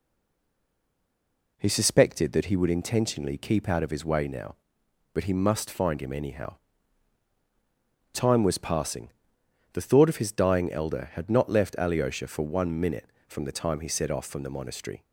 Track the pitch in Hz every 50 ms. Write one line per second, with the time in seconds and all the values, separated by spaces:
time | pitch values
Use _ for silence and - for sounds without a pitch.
0 | _ _ _ _ _ _ _ _ _ _ _ _ _ _ _ _ _ _ _ _
1 | _ _ _ _ _ _ _ _ _ _ _ _ - 101 - - 107 - - -
2 | 127 - - - 82 76 - 80 - - 101 90 90 85 87 87 85 - 117 110
3 | 113 - - 78 71 69 71 71 - - 113 101 - - 87 82 80 71 78 71
4 | 80 78 78 76 73 71 67 62 50 50 - _ _ _ _ _ _ _ _ _
5 | _ _ _ 80 80 101 92 92 95 104 110 - - - - - 95 87 76 69
6 | 67 64 67 71 73 69 65 76 58 - - _ _ _ _ _ _ _ _ _
7 | _ _ _ _ _ _ _ _ _ _ _ _ _ _ _ _ _ _ _ _
8 | _ _ - - - 123 123 117 107 90 85 - - - 85 80 71 - - 60
9 | 57 58 _ _ _ _ _ _ _ _ _ _ _ _ - 90 - - 127 135
10 | 156 160 160 - 113 104 - - 92 92 95 90 90 80 - 76 78 80 73 64
11 | - - - 92 82 95 110 127 - - 110 107 98 - - - 85 87 85 80
12 | 69 65 - - 65 - - - 76 73 80 92 90 87 82 80 87 87 67 -
13 | - _ _ _ _ _ - - 73 67 - - - 85 78 76 80 71 - -
14 | 80 73 76 65 - - - 73 69 67 69 69 65 62 - - - - 50 -
15 | _ _